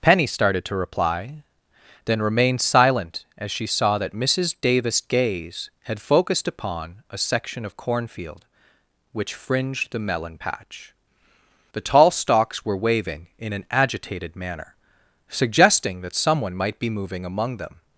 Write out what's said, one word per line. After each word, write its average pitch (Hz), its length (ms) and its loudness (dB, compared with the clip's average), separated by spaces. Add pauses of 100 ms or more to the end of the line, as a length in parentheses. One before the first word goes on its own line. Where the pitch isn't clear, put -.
Penny 175 240 6
started 98 400 0
to 101 100 -6
reply, 90 600 -2 (680)
then 110 160 0
remained 120 400 2
silent 123 640 2 (120)
as 104 140 -8
she 110 160 -6
saw 104 320 2
that 98 160 -4
Missus 127 380 0
Davis' 123 480 0
gaze 98 680 -2 (140)
had 110 180 -6
focused 180 460 2
upon 87 640 -8
a - 80 -12
section - 480 -4
of 104 120 -12
cornfield 113 680 -6 (680)
which 107 220 -6
fringed 131 560 -4
the 113 80 -6
melon 82 400 -4
patch. - 560 -12 (800)
The 107 80 -4
tall 156 300 8
stalks - 540 0
were 101 120 -2
waving 95 500 -2 (120)
in 110 140 -6
an 101 180 -6
agitated 107 680 -2
manner, 90 380 -10 (540)
suggesting 123 760 4
that 90 120 -8
someone 123 400 0
might 98 240 -2
be 117 100 -2
moving 95 360 -4
among 107 320 -4
them. - 220 -12 (180)